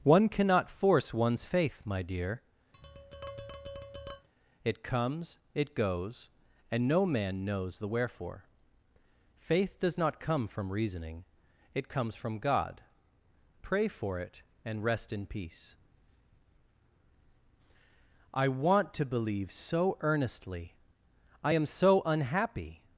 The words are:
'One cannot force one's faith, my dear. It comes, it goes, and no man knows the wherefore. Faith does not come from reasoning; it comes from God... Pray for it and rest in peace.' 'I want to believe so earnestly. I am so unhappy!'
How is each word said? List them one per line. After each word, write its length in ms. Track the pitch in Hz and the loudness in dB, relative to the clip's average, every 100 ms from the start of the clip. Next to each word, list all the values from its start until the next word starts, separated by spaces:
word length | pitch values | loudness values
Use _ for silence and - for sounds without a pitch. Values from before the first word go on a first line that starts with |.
'One 260 | 135 170 220 | 8 8 6
cannot 400 | - 196 180 - | 2 4 4 2
force 440 | - 196 165 - | 2 6 6 4
one's 300 | 113 117 120 | 0 2 2
faith, 400 | - 180 160 - | 0 0 0 -4
my 160 | 107 95 | -4 -4
dear. 400 | 87 92 87 113 _ _ _ - - - - - - - - - - - - - - - _ _ _ _ | -2 -4 -2 -6 _ _ _ -20 -20 -20 -20 -14 -12 -12 -14 -14 -12 -12 -14 -14 -14 -14 _ _ _ _
It 200 | 117 113 | -4 -4
comes, 540 | - 123 123 156 170 - _ | -4 -2 -2 -4 -8 -12 _
it 220 | - 143 | -4 -4
goes, 560 | - 104 87 95 120 - _ _ _ _ | 0 0 0 -6 -10 -18 _ _ _ _
and 160 | 117 123 | 0 2
no 180 | 165 | 2
man 400 | 196 127 98 95 | 2 0 0 -2
knows 320 | 98 101 92 - | -2 -2 -4 -6
the 100 | 104 | -4
wherefore. 580 | 117 123 - 87 92 - _ _ _ _ _ _ _ _ _ | -2 -2 -4 -10 -10 -18 _ _ _ _ _ _ _ _ _
Faith 420 | - 170 196 - | 0 2 2 0
does 180 | 185 165 | 0 2
not 220 | 160 - | 0 0
come 280 | - 156 110 | -2 0 0
from 260 | - 98 | -4 -2
reasoning; 500 | 101 110 87 80 82 - _ _ _ _ | 0 -2 -2 -8 -10 -14 _ _ _ _
it 120 | 139 131 | -8 -4
comes 280 | 143 113 | -4 -4
from 240 | - 117 110 | -4 -6 -4
God... 420 | 135 123 85 90 - _ _ _ _ _ _ _ | 0 0 0 -8 -20 _ _ _ _ _ _ _
Pray 240 | - 196 214 | -4 -2 -2
for 320 | - 101 90 | -4 -6 -4
it 220 | 90 - - _ | -8 -12 -20 _
and 180 | 113 110 | -8 -4
rest 300 | 110 113 - | -2 -2 -4
in 140 | 104 98 | -8 -6
peace.' 480 | 110 85 - - - _ _ _ _ _ _ _ _ _ _ _ _ _ _ _ _ _ _ _ - - _ - _ - | -8 -8 -12 -16 -18 _ _ _ _ _ _ _ _ _ _ _ _ _ _ _ _ _ _ _ -20 -20 _ -20 _ -8
'I 140 | 131 135 | 0 0
want 440 | 131 156 202 165 | 2 4 4 4
to 100 | - | -2
believe 460 | 139 123 110 101 95 | 0 0 0 -2 -4
so 480 | - - 165 185 - | -4 -2 0 0 0
earnestly. 760 | 151 156 127 - - 87 85 _ _ _ _ _ _ - | 0 2 0 -4 -8 -10 -10 _ _ _ _ _ _ -6
I 100 | 143 | 0
am 140 | 160 | 2
so 380 | 151 - 185 190 | 2 4 6 6
unhappy!' 800 | 165 156 127 175 226 107 80 80 _ | 4 0 0 -2 -2 -6 -10 -14 _